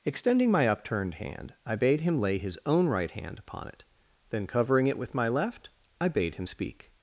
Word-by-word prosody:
Extending 250 0 +3
my 165 - +5
upturned 100 -4 -2
hand, - - -11
I 110 - -2
bade 130 +7 +3
him 170 -1 +1
lay 95 -5 0
his 95 -3 -6
own 165 +5 +4
right 95 - -1
hand - - -10
upon - - -12
it, - - -17 0.5
then 105 -4 -3
covering 130 +4 +3
it 140 - 0
with 125 - -8
my 120 -3 +1
left, 145 - -2 0.3
I 175 - +2
bade 85 - -1
him 90 - -7
speak. 90 - -7
125 Hz, 205 wpm, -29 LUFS, 100-155 Hz, 0.5 s, my